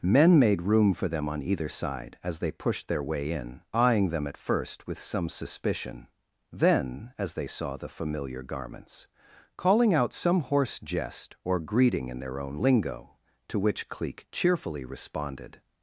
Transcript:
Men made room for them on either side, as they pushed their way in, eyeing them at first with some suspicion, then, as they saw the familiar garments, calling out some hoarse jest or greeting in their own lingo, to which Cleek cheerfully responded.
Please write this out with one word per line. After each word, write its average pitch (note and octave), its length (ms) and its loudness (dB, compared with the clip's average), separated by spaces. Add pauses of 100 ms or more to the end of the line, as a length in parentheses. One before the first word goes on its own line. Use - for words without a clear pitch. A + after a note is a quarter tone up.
Men D3 380 8
made G#2 240 6
room G#2 320 6
for G2 120 -2
them D2+ 220 -2
on D2 140 -4
either E2 260 0
side, C2 540 -6
as E2+ 160 -4
they E2 120 -2
pushed - 360 -4
their D2+ 160 -2
way D2 280 -2
in, B1+ 300 -6 (100)
eyeing A2+ 380 2
them D#2 160 0
at C#2+ 120 -8
first - 500 -4
with E2+ 120 -6
some F2+ 300 -4
suspicion, B1 800 -6 (440)
then, G#2 680 0
as F#2+ 140 -4
they D2 140 -4
saw C#2 300 -6
the D2 100 -10
familiar C#2+ 540 -6
garments, C2 680 -10 (500)
calling G#3+ 360 4
out B2+ 180 4
some F3 300 2
hoarse C#3+ 380 0
jest - 640 -4
or F#2 160 0
greeting F#2+ 500 2
in B1 100 -8
their C2 200 -6
own C#2+ 240 -4
lingo, E2 560 0 (320)
to G#2 100 -2
which G2+ 300 -2
Cleek - 420 -8
cheerfully F2 540 -2
responded. C2 720 -8 (240)